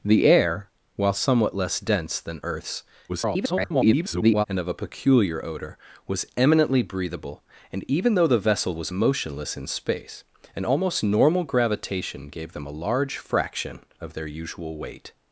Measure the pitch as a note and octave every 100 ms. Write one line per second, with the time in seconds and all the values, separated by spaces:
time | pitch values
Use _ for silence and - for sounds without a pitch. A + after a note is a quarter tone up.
0 | G#2 G#2+ - E3+ F2 F2+ - _ _ -
1 | G2+ G2 - B2 A2 F#2+ F2+ - G2 G2+
2 | D#2+ - - D#2+ - D#2+ - - _ -
3 | - F2+ A2 E3+ G#3+ F#3+ F#3+ D3+ A2+ C3+
4 | F3 F2+ G#2+ G#2 G#2+ F#2+ F2 E2+ - -
5 | C#3 C3 F#2+ D#2+ D#2 D#2 D2+ - - -
6 | - G2 - - C3 D#3+ D#3 C3 G2 F#2+
7 | F2+ E2 C#2+ D2+ _ - - G2 - D3
8 | A3+ G3 E3 A#2+ G2+ G2+ G2+ E2 D#2+ F#2
9 | A#2 C#3 D#2 C#2+ D2 - C2+ - - -
10 | - - _ _ - - F#2+ D3 F#3 -
11 | G#2 G#2+ C#3 F3+ D#3 B2+ A#2 G#2 - F#2+
12 | - D2 C#2 D#2+ D#2+ E2 C#2+ D2+ F2+ B2
13 | C#3 - - G#2 - - - - _ _
14 | E2 E2 D#2 D2+ E2 - E2 D#2 D#2 -
15 | - _ _